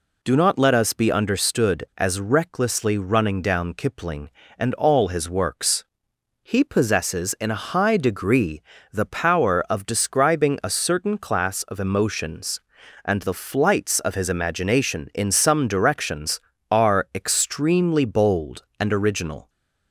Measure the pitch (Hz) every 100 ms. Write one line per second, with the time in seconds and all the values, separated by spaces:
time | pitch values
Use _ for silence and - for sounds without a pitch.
0 | _ _ - 135 185 - 135 123 110 -
1 | 113 85 104 98 - - 110 85 - -
2 | 95 92 98 143 170 - 123 - 107 104
3 | 92 110 107 95 98 90 87 82 135 -
4 | 85 73 73 _ - - 123 - 147 143
5 | 95 90 82 92 85 - - - - _
6 | _ _ _ _ - 247 294 196 117 98
7 | - 90 95 - 110 107 - 180 208 214
8 | 127 101 92 131 90 76 _ - _ 104
9 | 104 - 165 175 113 90 - 101 98 113
10 | - 131 143 165 143 139 98 - - 175
11 | 208 208 - 95 92 - - 98 95 101
12 | 107 - 78 82 - - _ _ - -
13 | - 101 - 90 - 135 165 208 - -
14 | - 98 90 87 85 82 92 127 - 82
15 | 69 - 104 95 156 151 123 95 123 151
16 | - 80 76 - _ _ _ 107 110 98
17 | - - - - - - 151 180 175 156
18 | 123 107 104 90 73 - _ _ 107 101
19 | 104 101 85 76 - _ _ _ _